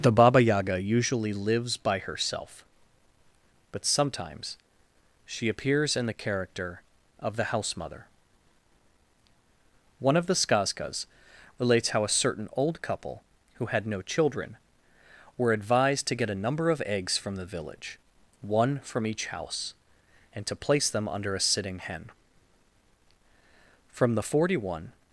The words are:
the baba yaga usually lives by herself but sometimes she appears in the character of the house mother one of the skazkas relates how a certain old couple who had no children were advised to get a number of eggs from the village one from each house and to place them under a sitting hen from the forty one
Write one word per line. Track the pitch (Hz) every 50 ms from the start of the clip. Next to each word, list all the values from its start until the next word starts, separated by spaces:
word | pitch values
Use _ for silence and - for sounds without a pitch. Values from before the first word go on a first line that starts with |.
| -
the | 123
baba | 110 113 117 123 127 135
yaga | 120 113 104 101 95 101 92 92
usually | 98 101 113 120 120 - 135 117 107 107
lives | 101 101 98 107 113 120 120 120 117
by | - _ 107 98 95
herself | - - 78 - - - - - - - - - - _ _ _ _ _ _ _ _ _ _ _ _ - _ _ _ _ _ _ _ _
but | - 127 -
sometimes | - - - 147 143 - - 90 78 76 - - - - - _ _ _ _ _ _ _ _ _ _ _ _ _
she | - - - 120
appears | 110 104 - - 135 139 147 151 143 -
in | - 123
the | 113 104
character | - - 110 101 95 92 - _ - 90 87 90 - _ _ _ _ _ _ _ -
of | - 107 104
the | 113 107
house | - - 110 101 - -
mother | - 82 71 69 - - _ _ _ _ _ _ _ _ _ _ _ _ _ _ _ _ _ _ _ _ _ _ _ _ _ _ _ _ _ _ _ _ _ _ _ _ _ _ _
one | 123 135 143
of | 175 170
the | 185 185
skazkas | - - - 120 104 98 - - - 73 69 - - - _ _ - - - - - - - _ _
relates | 123 120 120 117 - -
how | - 113 107
a | 104
certain | - - - 131 - 98 107 - -
old | - 135 165 165 -
couple | - - 101 - - 73 62 - _ _ _ _ _ _ _ -
who | 120
had | - - 110 101
no | 110 104 95
children | 92 - - - 160 143 127 101 82 - 110 - _ _ _ _ _ _ _ _ _ - - - - - _
were | - 123 117 110
advised | 107 104 107 120 123 131 139 139 135 -
to | - -
get | 123 123 107
a | 101 95
number | 101 117 147 151 165 165
of | 160 - -
eggs | 98 104 98 92 92 - -
from | - 104 98
the | 95 90
village | 87 87 85 78 - - - - - - - _ _ _ _ - _ _ _
one | - 101 104 110 117 135 143 135
from | - - - 123 110
each | 110 110 - -
house | - - 85 78 - - - - - - _ _ _ _ _ _ _ - - _ _ -
and | 107 101
to | - 104
place | - - - 147 147 - -
them | - 107 107
under | 95 85 101 101 101 95
a | 95
sitting | - - - 110 98 98 92
hen | 90 - - 87 82 - 117 - _ _ _ _ _ _ _ _ _ _ _ _ _ _ _ _ _ _ _ _ _ _ _ _ _ _ _ - - - - - _ _ _ -
from | - 131 120 117
the | 107
forty | - - - 151 165 180 190
one | 147 104 92 85 78 90 120 - _ _ _